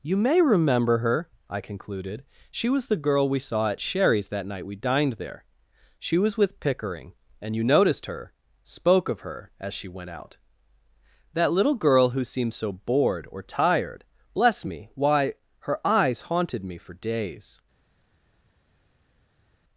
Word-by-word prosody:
"You 180 +7 0
may 270 - +5
remember 140 - +4
her," 120 +8 0 0.2
I 100 - -5
concluded, 100 +2 -9 0.3
"she 235 - -2
was 270 -1 0
the 215 - +2
girl 140 -4 +2
we 135 - +1
saw 110 -5 -1
at 100 - -4
Sherry's 115 - +2
that 100 -2 -5
night 100 -2 -8
we 100 +1 -9
dined 130 +6 +1
there. 110 - -11 0.5
She 165 - 0
was 210 +3 +1
with 200 -2 +1
Pickering, 140 -3 -4 0.3
and 110 +1 -6
you 115 - -1
noticed 150 - +4
her, - - -10 0.3
spoke 180 +1 +2
of - - -3
her, - - -11
as - - -7
she - - -7
went 90 -1 -11
out." 85 -3 -14 1.0
"That 170 +1 +3
little 205 - +3
girl 130 - +5
who 130 +1 -2
seemed 120 -1 -3
so 110 -2 -3
bored, 120 +9 0
or - - -11
tired? 485 0 0 0.3
Bless 240 -4 +3
me! 105 - -9
Why 145 0 +2 0.3
her - - -2
eyes 125 -2 +3
haunted 170 - -2
me 90 -2 -9
for 90 - -17
days. 110 0 -6
130 Hz, 160 wpm, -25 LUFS, 105-175 Hz, 1.0 s, may